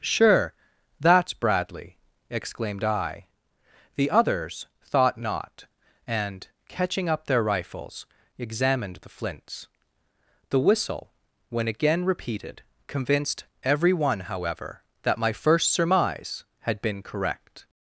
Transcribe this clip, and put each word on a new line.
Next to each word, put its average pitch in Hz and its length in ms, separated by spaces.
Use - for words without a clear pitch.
"Sure 170 520
that's 170 360
Bradley," 92 600
exclaimed 107 520
I; 95 440
the 139 120
others 113 580
thought 127 320
not, 110 520
and, 104 400
catching 180 400
up 160 200
their 123 160
rifles, 98 640
examined 113 640
the - 60
flints. - 580
The 135 100
whistle, 165 520
when 117 180
again 156 360
repeated, - 600
convinced 143 580
every 147 300
one, 139 280
however, 87 600
that 110 160
my 113 140
first - 380
surmise 165 720
had 110 200
been 101 220
correct. - 640